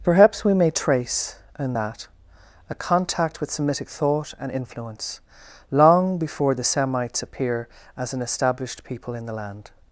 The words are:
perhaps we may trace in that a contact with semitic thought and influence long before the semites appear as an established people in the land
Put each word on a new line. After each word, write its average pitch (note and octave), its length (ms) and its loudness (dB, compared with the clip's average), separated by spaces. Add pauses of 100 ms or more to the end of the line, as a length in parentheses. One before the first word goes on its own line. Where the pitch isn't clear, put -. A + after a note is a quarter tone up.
perhaps - 400 6
we G3 120 4
may E3+ 160 4
trace - 640 -2 (240)
in C3 160 -2
that A2 340 -6 (600)
a - 60 -6
contact F3 680 -2
with D3 100 -4
semitic C#3+ 380 -4
thought D3 500 -2
and C#3 100 -8
influence A#2 720 -10 (500)
long F3 480 6
before D3 340 0
the A#2+ 100 -4
semites C3 600 -2
appear A#2 440 -4 (300)
as B2+ 160 -6
an B2+ 80 -6
established B2+ 640 -2
people A#2+ 320 -8
in A#2 100 -10
the A2+ 80 -8
land G#2 380 -10 (200)